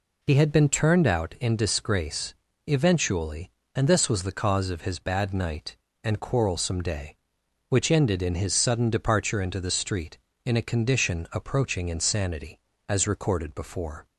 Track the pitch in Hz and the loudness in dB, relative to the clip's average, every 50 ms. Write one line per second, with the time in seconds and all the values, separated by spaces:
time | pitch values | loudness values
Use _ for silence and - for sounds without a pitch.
0 | _ _ _ _ _ - 143 135 160 151 - 156 151 143 - - - 156 170 180 | _ _ _ _ _ 4 4 4 4 6 6 4 4 4 4 2 4 4 6 6
1 | 165 117 90 82 82 - - - - 117 113 107 113 98 - - - - 104 92 | 6 4 2 2 -2 -6 -8 -4 0 0 2 2 0 0 0 -2 0 0 0 0
2 | 80 73 - - - - - _ _ _ _ _ _ - 151 127 139 180 180 151 | 0 -2 -6 -8 -8 -10 -12 _ _ _ _ _ _ -2 0 2 4 4 4 4
3 | - - 98 85 80 78 78 76 90 - _ _ _ _ _ 127 135 139 180 - | 2 0 0 -2 -2 -4 -6 -10 -10 -12 _ _ _ _ _ 0 4 4 4 4
4 | - - 120 95 90 98 - - - 104 98 98 95 92 90 82 - 95 90 - | 4 0 0 0 -2 -4 -4 -2 0 2 2 2 0 -2 -6 -6 -6 -6 -6 -4
5 | _ 92 92 95 104 98 98 95 90 82 76 78 _ - - _ _ _ _ _ | _ -2 -2 -2 -2 -2 -2 -2 -2 -2 -4 -6 _ -14 -18 _ _ _ _ _
6 | - 117 107 - - - - 123 110 98 87 - - - 98 90 85 87 80 73 | -4 -4 -4 -4 -4 -2 0 2 2 2 0 -2 -4 -4 -4 -4 -2 -4 -4 -6
7 | 71 - - _ _ _ _ _ _ _ _ _ _ _ 135 120 - - 160 156 | -8 -14 -18 _ _ _ _ _ _ _ _ _ _ _ 0 0 2 4 4 4
8 | 151 110 95 90 90 90 87 85 98 90 - - - 123 120 117 120 113 107 104 | 4 2 2 0 0 -2 -2 -2 -2 0 0 0 0 0 0 0 0 0 0 0
9 | - - 113 104 - - - 104 95 92 - 95 90 90 - - - - 110 90 | 0 2 2 2 0 -2 -4 -2 -4 -2 -4 -4 -4 -4 -4 -4 -4 -4 -4 -6
10 | 78 76 - _ _ _ _ _ _ 131 117 117 - - - 120 113 120 135 123 | -6 -8 -14 _ _ _ _ _ _ -2 -2 -2 0 0 -2 0 2 2 0 0
11 | - - 90 85 82 - - 95 - - - 139 131 - - 92 87 85 82 82 | 0 -2 -2 -4 -6 -6 -8 -8 -6 -2 -2 -2 0 0 -2 -4 -4 -4 -4 -2
12 | - - - 107 98 90 82 73 - 80 - _ _ _ _ _ _ - 104 98 | -2 -2 0 0 -2 -2 -4 -6 -10 -14 -16 _ _ _ _ _ _ -2 0 0
13 | - 104 98 _ - - 95 82 78 73 - - 85 - - 95 85 78 76 78 | 0 0 -2 _ -2 -2 -2 -2 -2 -6 -8 -10 -12 -8 -8 -8 -6 -6 -8 -12
14 | - _ _ | -18 _ _